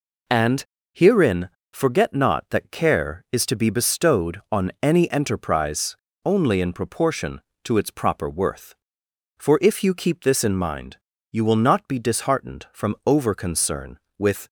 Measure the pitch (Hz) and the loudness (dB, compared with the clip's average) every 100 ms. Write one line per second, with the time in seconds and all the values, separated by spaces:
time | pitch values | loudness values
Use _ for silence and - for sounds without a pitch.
0 | _ _ _ 120 113 135 - _ _ - | _ _ _ 2 2 0 -6 _ _ 4
1 | 175 240 143 90 87 _ _ - 135 120 | 6 6 4 2 -4 _ _ -2 0 2
2 | - 139 127 69 _ - _ - 160 107 | 0 2 0 0 _ -6 _ -2 0 0
3 | 73 80 _ 120 - 113 113 104 - - | -2 -10 _ -4 -2 0 0 0 -2 0
4 | 170 113 85 92 _ 104 92 - 139 175 | 2 2 0 -8 _ -2 -2 -2 2 2
5 | 170 147 147 107 - 82 76 76 - - | 2 -2 -4 -6 -2 -2 -2 -4 -8 -10
6 | _ _ 156 202 143 95 90 87 92 - | _ _ -2 0 2 0 -2 -4 -10 -2
7 | 165 - 76 69 _ _ - 110 - - | -2 -2 -8 -10 _ _ -2 -2 -2 -4
8 | 104 - 73 76 90 - - _ _ _ | -4 -2 -8 -2 -4 -4 -20 _ _ _
9 | _ _ _ _ - 151 202 - 190 180 | _ _ _ _ 2 4 4 2 -2 0
10 | 180 - 135 135 110 95 87 71 64 - | -4 0 0 0 0 0 -2 -6 -12 -20
11 | _ _ _ 110 110 110 123 196 - 131 | _ _ _ -2 2 4 4 2 -2 -4
12 | 117 113 - 135 117 65 - - 104 - | -2 -2 -2 -2 -4 -16 -18 -6 -6 -2
13 | - 151 120 92 90 80 - 76 65 64 | 0 2 0 -4 -4 -4 -4 -6 -10 -20
14 | _ _ 101 98 - | _ _ -2 -2 -8